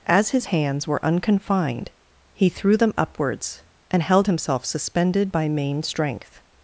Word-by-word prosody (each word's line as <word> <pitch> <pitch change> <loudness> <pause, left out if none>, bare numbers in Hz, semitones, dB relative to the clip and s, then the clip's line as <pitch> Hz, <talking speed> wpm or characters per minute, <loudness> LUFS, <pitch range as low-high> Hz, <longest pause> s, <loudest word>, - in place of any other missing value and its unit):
As 195 +5 +4
his 260 -2 0
hands 145 -5 -1
were 150 - -2
unconfined, 175 - 0 0.4
he 190 - +3
threw 200 +4 +2
them 225 -1 +2
upwards, - - -3 0.3
and 180 -3 +2
held 195 +3 +4
himself 155 -9 -1
suspended 180 +7 0
by 160 -2 0
main 145 0 -2
strength. 150 -8 -5
170 Hz, 145 wpm, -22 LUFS, 150-195 Hz, 0.4 s, As